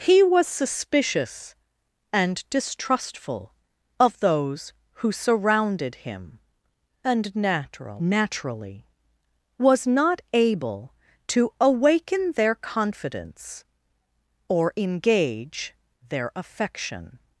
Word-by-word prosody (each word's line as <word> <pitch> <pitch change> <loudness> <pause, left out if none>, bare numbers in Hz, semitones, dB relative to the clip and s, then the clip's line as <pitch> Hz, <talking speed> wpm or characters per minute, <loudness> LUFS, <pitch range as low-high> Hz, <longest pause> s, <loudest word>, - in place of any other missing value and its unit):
He 375 +2 +8
was 360 -3 +5
suspicious 275 +1 -1 0.6
and 185 -3 +1
distrustful 260 -1 -3 0.5
of 250 -1 +5
those 150 -6 -1 0.2
who 230 - -1
surrounded 210 - +1
him; 95 - -13 0.6
and 225 -5 -1
natural 165 - -3
naturally 130 - -2 0.7
was 260 -1 +5
not 290 +8 +2
able 140 - 0 0.3
to 240 -1 +2
awaken 325 +8 +3
their 225 -6 +2
confidence 165 - -6 0.9
or 170 0 +1
engage 175 - -1 0.3
their 120 -4 -4
affection. 175 - -7
210 Hz, 85 wpm, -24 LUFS, -, 0.9 s, He